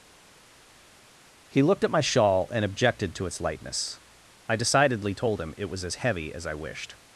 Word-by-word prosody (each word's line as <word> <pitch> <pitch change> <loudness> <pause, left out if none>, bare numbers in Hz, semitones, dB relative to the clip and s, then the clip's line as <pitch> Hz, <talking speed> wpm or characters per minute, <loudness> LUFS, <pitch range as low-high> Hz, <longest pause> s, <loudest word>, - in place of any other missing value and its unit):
He 135 - +4
looked 195 +8 +3
at 215 - +3
my 165 -4 +4
shawl 95 -9 +4
and 115 -3 0
objected 100 +1 0
to - - -5
its - - -6
lightness. - - -4 0.5
I 115 - +2
decidedly 120 -4 +3
told 105 +2 -2
him 80 -2 -8
it 100 -2 -6
was 95 0 -7
as 85 - -4
heavy 75 -4 -3
as - - -11
I - - -4
wished. 75 0 -10
105 Hz, 175 wpm, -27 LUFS, 90-120 Hz, 0.5 s, He